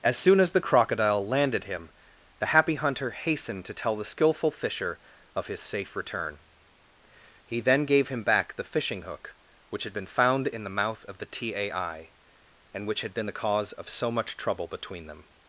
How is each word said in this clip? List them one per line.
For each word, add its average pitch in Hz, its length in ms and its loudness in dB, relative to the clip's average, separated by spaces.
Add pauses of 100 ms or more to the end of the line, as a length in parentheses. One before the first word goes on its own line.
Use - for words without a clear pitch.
As 123 140 2
soon 190 220 6
as 180 120 4
the 185 100 2
crocodile 107 640 4
landed 127 400 0
him, 85 260 -8 (480)
the 104 80 0
Happy 160 260 4
Hunter 139 380 -2
hastened 113 540 -4
to - 80 -8
tell 110 220 0
the 107 100 -4
Skillful 156 440 2
Fisher 98 500 -4 (360)
of 95 100 -2
his 98 140 -6
safe - 360 -6
return. 82 440 -6 (1040)
He 117 140 -4
then 131 260 4
gave 139 240 6
him 120 140 -4
back 101 320 2
the 98 80 -6
fishing 107 400 -2
hook - 320 -12 (340)
which - 140 -6
had 104 100 -8
been 98 140 -6
found 127 400 2
in 110 180 -6
the 98 40 -8
mouth 104 360 -2
of 98 140 -14
the 104 60 -8
T 113 280 -8
A 101 180 -2
I 82 400 -6 (640)
and 101 140 -6
which 107 140 -2
had 104 120 -8
been 107 140 -4
the 101 60 -4
cause 104 420 -2
of - 160 -12
so 120 200 -2
much 117 260 -2
trouble 87 320 -4
between 87 380 -10
them. 78 240 -18 (180)